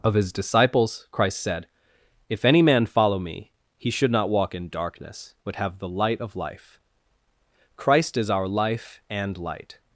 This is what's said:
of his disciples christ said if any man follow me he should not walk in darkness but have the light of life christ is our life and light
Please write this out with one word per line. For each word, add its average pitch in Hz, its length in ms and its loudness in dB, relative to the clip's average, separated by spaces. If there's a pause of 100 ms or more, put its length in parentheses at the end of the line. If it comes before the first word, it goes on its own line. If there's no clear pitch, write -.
of 110 120 2
his 101 160 2
disciples 117 800 0
christ 98 300 -2
said 85 260 -6 (640)
if 110 160 -4
any 151 160 6
man 135 240 6
follow 104 340 2
me 87 320 -10 (260)
he - 120 -4
should 127 220 0
not 107 180 0
walk 101 260 0
in 87 140 -8
darkness - 720 -10
but 98 140 -8
have 95 220 -4
the 95 100 -8
light 104 320 -2
of 113 140 -10
life - 440 -10 (960)
christ 147 400 2
is 110 140 0
our 95 180 0
life 107 600 -4
and 98 280 -4
light 85 420 -10 (160)